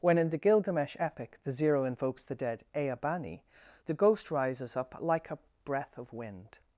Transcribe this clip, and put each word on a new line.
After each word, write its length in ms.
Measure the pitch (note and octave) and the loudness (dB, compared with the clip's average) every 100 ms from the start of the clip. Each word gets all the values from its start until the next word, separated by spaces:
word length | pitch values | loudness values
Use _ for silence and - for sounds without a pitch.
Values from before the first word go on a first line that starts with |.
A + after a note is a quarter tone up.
When, 160 | F3 E3+ | 6 4
in 140 | E3 | 4
the 80 | D#3+ | 2
Gilgamesh 580 | G3+ G#3+ G3 E3+ C#3 - | 4 4 4 -2 -2 -2
epic, 420 | E3 - A#2 - | -4 -4 -14 -8
the 80 | C#3+ | -8
zero 320 | C3 D3+ C#3+ | 0 2 4
invokes 400 | C3 B2 C3 B2+ | 2 0 -4 -4
the 140 | - C3 | -10 -6
dead 260 | B2 A2+ - | -4 -6 -8
Ea 200 | D3+ C#3+ | -4 -4
bani, 480 | B2 D3 F3 A#2+ E3 _ - - - - | -4 -4 -4 -6 -12 _ -20 -20 -14 -8
the 60 | |
ghost 380 | D#3 G#3 G#3+ - | 4 4 4 -2
rises 460 | D3+ C3 B2+ B2 B2+ | 0 0 -2 -6 -6
up 180 | B2+ - | -6 -6
like 280 | E3 E3 - | 0 0 -2
a 100 | D3+ _ _ | -14 _ _
"breath 340 | - C#3 - - | -6 -6 -6 -14
of 140 | B2 | -12
wind". 460 | A#2 A2+ F#2+ G#2 - _ | -10 -10 -12 -16 -20 _